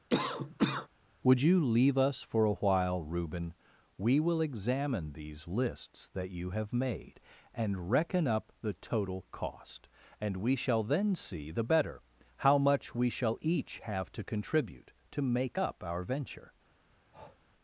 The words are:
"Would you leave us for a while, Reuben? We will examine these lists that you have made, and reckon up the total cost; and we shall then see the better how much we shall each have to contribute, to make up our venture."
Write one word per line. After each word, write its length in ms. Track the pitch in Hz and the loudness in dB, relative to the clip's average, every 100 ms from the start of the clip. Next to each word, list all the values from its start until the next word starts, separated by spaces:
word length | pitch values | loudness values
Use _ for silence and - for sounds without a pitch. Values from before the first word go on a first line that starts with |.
| _ - - - - - - - - _ _ _ 127 | _ 0 0 -4 -8 0 0 0 -8 _ _ _ 4
"Would 160 | 127 | 6
you 220 | 147 185 | 6 6
leave 320 | 139 113 135 135 | 4 4 4 4
us 260 | 135 135 | 0 0
for 220 | - 113 | -2 2
a 120 | 107 101 | 2 2
while, 460 | 101 95 90 90 | 2 4 2 -2
Reuben? 520 | 78 85 82 85 85 - _ _ _ - | -2 -2 -2 -4 -6 -8 _ _ _ -2
We 240 | 104 139 | 2 2
will 220 | 160 165 | 2 0
examine 720 | 156 120 101 131 143 110 80 | -2 -2 -2 0 0 -2 -4
these 340 | 73 76 76 82 | -6 -8 -10 -4
lists 640 | 101 127 69 - - - | -2 -2 -4 -14 -18 -10
that 200 | 95 92 | -6 -6
you 200 | 90 90 | -4 -4
have 240 | 101 104 | -4 -2
made, 440 | 120 131 90 - - - - _ | -2 -2 -4 -10 -20 -20 -20 _
and 360 | - 107 98 87 | -4 -2 -2 0
reckon 380 | 127 170 180 147 | 0 2 0 2
up 240 | 110 - _ | 0 -4 _
the 140 | 110 | -6
total 520 | - - 117 95 92 - | -6 -2 -2 -2 -4 -10
cost; 560 | - - - - - _ _ - _ | -6 -6 -6 -20 -20 _ _ -20 _
and 160 | 107 92 | -4 0
we 180 | 113 | 0
shall 300 | 135 - 113 | 0 2 0
then 320 | 107 160 214 190 | 2 0 2 -2
see 340 | - 85 76 | -4 -8 -4
the 140 | 92 | -4
better 380 | 117 160 101 64 _ _ _ _ | 2 2 2 -8 _ _ _ _
how 220 | 135 143 | 2 4
much 360 | 139 139 - | 4 2 -2
we 140 | 120 123 | 0 0
shall 300 | - 117 110 | 0 -2 0
each 400 | 156 170 - - | 0 0 -2 -12
have 320 | - 98 92 | -6 -4 -4
to 120 | - | -8
contribute, 680 | 101 107 - - 107 64 - _ _ | -4 -4 0 -2 -2 -10 -20 _ _
to 100 | - | -4
make 360 | 135 120 131 - | 0 0 0 -2
up 280 | 165 - | -4 -4
our 180 | 87 87 | -6 -4
venture." 520 | 90 135 139 - - _ _ _ _ _ _ - - _ _ _ | -4 -4 -6 -12 -18 _ _ _ _ _ _ -20 -20 _ _ _